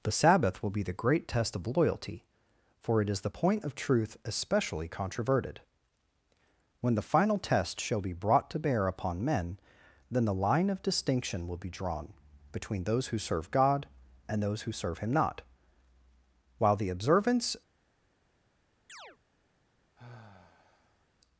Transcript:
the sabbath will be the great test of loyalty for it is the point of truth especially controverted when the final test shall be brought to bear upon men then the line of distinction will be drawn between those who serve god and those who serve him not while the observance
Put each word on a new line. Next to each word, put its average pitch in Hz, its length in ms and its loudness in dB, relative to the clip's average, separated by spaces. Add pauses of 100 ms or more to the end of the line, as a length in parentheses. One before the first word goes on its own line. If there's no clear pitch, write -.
the 104 80 0
sabbath 151 520 4
will 104 80 -2
be 101 120 -2
the 92 100 -4
great 135 340 0
test - 280 0
of 104 220 -2
loyalty - 480 0 (540)
for 113 220 2
it 101 80 2
is 101 120 -2
the - 80 -4
point 196 380 0
of 143 100 -6
truth 117 500 2
especially - 640 -2
controverted 101 720 -2 (1200)
when 120 140 2
the 104 80 2
final 202 360 2
test - 420 0
shall 110 200 -2
be 92 120 -4
brought 101 380 2
to 160 100 -4
bear 127 260 2
upon 92 380 -2
men 98 340 -2 (520)
then 117 140 2
the 107 100 2
line 120 360 2
of 190 120 -4
distinction 127 680 -2
will 87 80 -6
be 87 140 -8
drawn 80 440 -6 (380)
between 95 320 -4
those 113 240 0
who 113 100 -2
serve 98 320 -2
god 139 380 2 (400)
and 110 120 0
those 104 220 -2
who 113 100 -4
serve 87 260 -4
him 107 140 -2
not 143 300 0 (1160)
while 104 180 4
the 101 140 -2
observance 185 680 2 (3750)